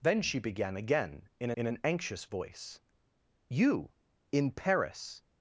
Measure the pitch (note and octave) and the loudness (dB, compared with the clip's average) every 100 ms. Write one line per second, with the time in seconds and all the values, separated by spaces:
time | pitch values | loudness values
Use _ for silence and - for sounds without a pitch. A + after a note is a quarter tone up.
0 | D#3 G#3+ F3+ C3+ A2 G2 G2 F#2+ A2 D3 | 4 2 0 -2 -2 -2 -2 -2 0 0
1 | F2+ C#2+ - _ A#2+ A#2 A#2 A#2 D3+ E3+ | 0 -8 -16 _ -4 0 -2 0 0 0
2 | - F#2 - F#2+ F2+ - - - _ _ | -4 -8 -6 -6 -6 -10 -16 -16 _ _
3 | _ _ _ _ _ B2 C4+ G2+ C#2+ _ | _ _ _ _ _ 2 4 4 -2 _
4 | _ _ _ C#3+ C#3 - F#3+ F#3 F2+ - | _ _ _ 2 2 0 2 2 0 -6
5 | - - _ _ | -14 -16 _ _